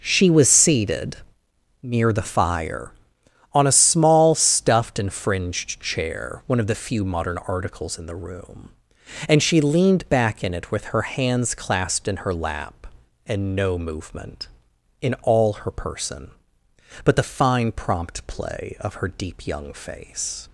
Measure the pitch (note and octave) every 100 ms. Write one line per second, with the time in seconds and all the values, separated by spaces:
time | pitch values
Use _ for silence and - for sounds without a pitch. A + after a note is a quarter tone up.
0 | - - F#3 D#3+ C3 - - C3 G#2 C#2+
1 | - - - _ _ _ _ _ B2 A#2
2 | A2+ A2 - - E2+ E2+ D#2+ - - _
3 | _ _ _ _ _ C#3+ C#3+ - - E3+
4 | D#3 D#3+ D#3+ D#3 - - - A2+ A#2 -
5 | G2+ - - F#2+ F2+ F2 - - - -
6 | E2 G#1 B1 - - B2 G#2 A2+ - A2+
7 | F#2+ E2+ E2+ F2 - F#2 F#2 - D#2+ -
8 | E2 E2+ F2 F2+ - - - _ _ _
9 | - - D#3+ D3+ - E3 C#3+ E3 F#3+ F#3
10 | - C3 A#2 - F#2+ F2 - G#2 - A2+
11 | - - B2+ B2 A#2+ - - F#2+ F#2 -
12 | - F#2+ G2 E2+ D#2+ D2+ D2 - - -
13 | _ _ - G#2 G2 F#2+ G2 F2 E2 D#2
14 | - - - - - - _ _ _ _
15 | C3 - - A2+ G#2+ G2+ - - - D2+
16 | - C2 - _ _ _ _ _ _ -
17 | - C#3 - - C3+ B2+ A#2 - - F2+
18 | E2+ - - - - - - - - -
19 | F#2 - F#2 - - D2 C#2+ - - -
20 | - - - - -